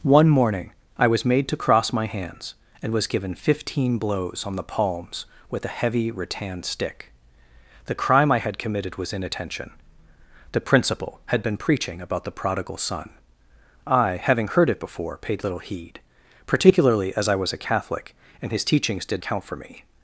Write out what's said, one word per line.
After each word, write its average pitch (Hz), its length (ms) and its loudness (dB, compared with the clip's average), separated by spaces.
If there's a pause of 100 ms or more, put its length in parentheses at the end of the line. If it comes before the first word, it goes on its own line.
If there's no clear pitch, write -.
One 147 260 8
morning 117 420 2 (260)
I - 80 6
was 113 240 2
made 135 200 2
to 151 80 -4
cross - 360 4
my 110 140 -2
hands, - 480 -10 (260)
and 110 100 -4
was 110 140 0
given 95 300 -4
fifteen 127 640 0
blows 98 480 -4
on 98 80 -6
the 92 80 -6
palms 90 640 -4 (240)
with 110 120 -6
a - 160 -8
heavy 117 300 0
rattan 95 540 -8
stick. - 480 -8 (720)
The - 80 -6
crime 139 380 4
I 120 80 2
had 104 180 -6
committed 101 380 -4
was 90 180 -6
inattention. - 560 -6 (840)
The 110 80 2
principal - 680 2
had 113 160 0
been 107 120 -2
preaching 92 460 -2
about 90 240 -6
the 87 60 -6
Prodigal 95 460 -4
Son. 80 340 -6 (760)
I, 107 340 2
having 117 280 0
heard 160 240 4
it - 80 -4
before, 82 380 -8
paid - 260 -6
little 90 160 -4
heed; 85 400 -10 (480)
particularly 120 680 6
as 104 120 0
I 101 80 4
was 95 180 -2
a - 40 -10
Catholic, - 580 -4 (260)
and 110 100 -6
his 110 140 -2
teachings 113 400 0
did 95 160 -4
count 104 240 -6
for - 120 -10
me. - 280 -18 (180)